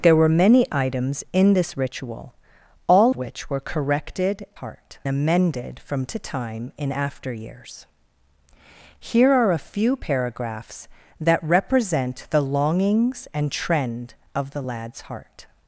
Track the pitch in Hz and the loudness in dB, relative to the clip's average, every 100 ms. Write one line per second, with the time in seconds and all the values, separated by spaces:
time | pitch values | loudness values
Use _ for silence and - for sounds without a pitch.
0 | 170 160 160 165 196 254 226 143 131 127 | 6 6 4 4 6 6 4 -2 -2 -2
1 | 127 139 - 180 196 190 170 - 131 - | -4 -6 -2 2 4 4 0 -4 -6 -6
2 | 120 117 127 _ _ _ _ _ - 180 | -10 -12 -14 _ _ _ _ _ 4 6
3 | 233 131 127 - - 139 - 156 139 143 | 6 2 -6 -10 -6 -6 -4 -4 0 -2
4 | - - 185 202 - - 120 135 _ - | -2 -2 -2 -2 -10 -12 -14 -14 _ -8
5 | 135 139 151 180 180 127 127 127 - 139 | -4 0 2 4 2 0 -8 -14 -6 -4
6 | 127 214 - 143 117 113 123 - 139 143 | -4 -8 -6 -6 -6 -6 -10 -6 -4 -2
7 | 143 - 135 113 113 120 - - - _ | -4 -6 -8 -8 -10 -16 -20 -20 -20 _
8 | _ _ _ _ _ _ - - - _ | _ _ _ _ _ _ -20 -20 -20 _
9 | - 226 262 262 226 165 - - 226 262 | 0 4 6 6 4 0 -2 -2 0 -2
10 | - 135 123 - 117 110 - - - - | -2 -2 -2 -4 -6 -6 -12 -18 -20 -20
11 | - _ 160 165 151 175 - 262 202 156 | -20 _ 0 0 2 0 2 0 2 -2
12 | 127 127 - 151 139 139 147 175 196 214 | -2 -8 -2 -2 0 0 0 2 2 2
13 | 240 262 - 151 147 - - 160 123 117 | 0 -4 -8 -4 -4 -4 -2 0 0 -6
14 | 120 - _ 143 139 143 131 117 117 - | -10 -16 _ -6 -6 -8 -8 -8 -10 -14
15 | - 117 - - - _ | -12 -12 -12 -20 -20 _